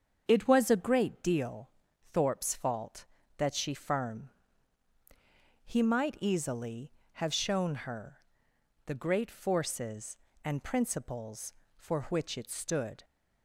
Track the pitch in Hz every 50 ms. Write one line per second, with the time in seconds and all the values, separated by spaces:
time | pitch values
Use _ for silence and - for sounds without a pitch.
0 | _ _ _ _ _ - 226 214 - - 262 262 233 - 233 185 - 226 254 247
1 | 214 - - - - 175 180 151 127 120 123 107 123 - _ _ _ _ _ _
2 | _ - - 175 147 135 120 - - - - - - 131 120 110 110 - - -
3 | - _ - _ _ _ _ - 147 143 - - - 156 139 - - - 147 135
4 | 127 117 110 113 139 135 _ _ _ _ _ _ _ _ _ _ _ _ _ _
5 | _ - - _ _ _ _ _ _ _ _ _ _ - - 233 233 226 233 240
6 | 285 311 - - 180 202 190 170 147 143 123 117 120 117 113 117 135 - - _
7 | _ _ _ - 165 160 151 - - - 196 190 185 170 151 123 - 131 120 110
8 | 101 131 - _ _ _ _ _ _ _ _ _ _ _ _ _ _ - 147 123
9 | - 165 180 208 233 - - - - 196 185 170 147 - - - 120 110 107 107
10 | 110 - - _ - _ _ - - 151 147 143 - - - 254 240 - - 151
11 | 123 - 127 120 110 110 110 - - - - - _ _ _ - - - 170 147
12 | 127 - 180 165 147 - - 127 113 - - - - - 170 147 120 107 - -
13 | - _ _ _ _ _ _ _